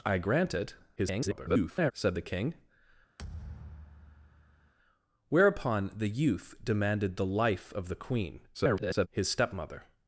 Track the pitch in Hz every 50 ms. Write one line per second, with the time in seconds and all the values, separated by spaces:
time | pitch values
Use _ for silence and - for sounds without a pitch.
0 | - 107 98 92 87 98 120 160 185 - - 87 104 - - - - _ _ -
1 | 98 92 92 107 113 101 101 - - 82 110 123 85 78 - - 170 135 - -
2 | - 101 90 87 - - - 90 107 156 165 - - _ _ _ _ _ _ -
3 | _ _ _ - - - - - - - - - - - - - - - - -
4 | - - - - - - - - - _ _ _ _ _ _ _ _ _ _ _
5 | _ _ _ _ _ _ 143 165 196 202 196 - - 131 110 101 98 95 - 107
6 | 110 104 101 127 160 143 95 - - - - - - - 110 104 101 101 107 104
7 | 101 95 90 92 98 95 95 104 117 117 101 92 - - - - 90 87 90 -
8 | - - 127 117 98 76 - - - - - - 101 90 78 - - 90 90 -
9 | 90 - _ 110 95 - - - 123 - 95 92 78 - - - - - _ _
10 | _